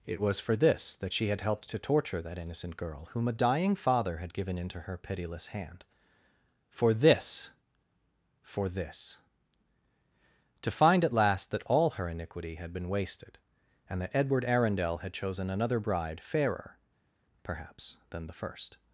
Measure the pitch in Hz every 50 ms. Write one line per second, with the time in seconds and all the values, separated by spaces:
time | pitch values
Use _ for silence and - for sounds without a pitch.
0 | _ - 95 85 104 101 98 - - - 113 110 151 156 113 - - - - _
1 | - 90 - - 113 101 104 98 101 107 107 - - - - 104 - - 143 151
2 | 143 - - 85 82 82 87 87 82 85 87 - - 87 85 - 87 82 76 73
3 | 76 - - 117 117 120 117 113 123 120 131 156 180 196 202 - - 135 127 120
4 | 113 95 85 78 90 82 - - 95 92 90 87 87 92 - 87 - - 90 85
5 | - - 98 90 87 82 85 82 - - - 104 90 - 87 90 - _ _ _
6 | _ _ _ _ _ _ _ _ _ _ _ _ _ _ _ - 120 113 113 110
7 | 131 160 127 - - - - - - - _ _ _ _ _ _ _ _ _ _
8 | _ _ _ _ _ _ _ _ _ - - 101 98 92 90 95 82 76 - -
9 | - - - - _ _ _ _ _ _ _ _ _ _ _ _ _ _ _ _
10 | _ _ _ _ _ _ _ _ _ _ _ _ - 113 - - 156 160 185 185
11 | 165 143 110 113 107 104 98 92 - _ - 98 - - 123 147 170 156 - -
12 | 92 85 82 85 82 - - 87 85 82 82 80 87 85 87 90 90 90 98 101
13 | 95 - - - - - - - _ _ _ _ _ _ _ _ _ _ 95 92
14 | 90 - - 135 143 135 135 127 120 117 123 123 120 110 101 92 87 82 85 82
15 | - 92 - - - 95 92 92 92 92 95 98 117 117 123 113 104 110 98 87
16 | 82 80 80 80 - - - 156 147 120 82 82 - - - _ _ _ _ _
17 | _ _ _ _ _ _ _ _ _ - 85 78 76 - - - - - - _
18 | _ _ - 85 82 80 - - 110 - - - - - - _ _ _